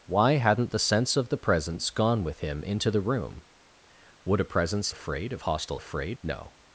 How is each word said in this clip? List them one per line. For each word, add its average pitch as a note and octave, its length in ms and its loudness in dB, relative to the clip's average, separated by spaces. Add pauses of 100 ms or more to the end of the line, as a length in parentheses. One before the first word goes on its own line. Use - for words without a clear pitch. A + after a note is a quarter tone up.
Why G#2+ 280 4
hadn't A2+ 380 4
the G#2+ 80 0
sense A2+ 360 2
of B2+ 140 0
the C3+ 80 -2
Presence E2+ 520 0
gone A2 340 2
with D2+ 160 -6
him D2+ 240 -4
into G#2+ 280 0
the G2+ 100 2
room? F#2 420 -4 (800)
Would G2 160 4
a - 40 2
Presence G2 480 0
afraid E2 440 -6
of - 100 -10
hostile D2+ 380 -2
afraid? D#2 460 -6
No. - 340 -8 (200)